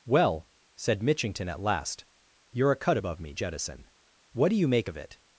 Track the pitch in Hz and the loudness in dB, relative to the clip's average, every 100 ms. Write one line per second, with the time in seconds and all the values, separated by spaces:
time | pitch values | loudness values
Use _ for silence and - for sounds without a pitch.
0 | - 139 147 80 - _ _ - - 104 | 4 4 4 0 -8 _ _ -6 -2 0
1 | 120 151 110 - 90 78 101 90 67 - | 2 0 -2 -4 -6 -2 0 0 -2 -10
2 | - _ _ _ _ 117 139 135 - 123 | -16 _ _ _ _ 0 2 2 0 0
3 | 95 82 78 71 92 80 - 65 - _ | -2 -6 -10 -6 -6 -6 -8 -12 -20 _
4 | _ _ _ 113 165 214 151 120 104 76 | _ _ _ 0 2 4 4 2 0 -10
5 | - - _ | -14 -18 _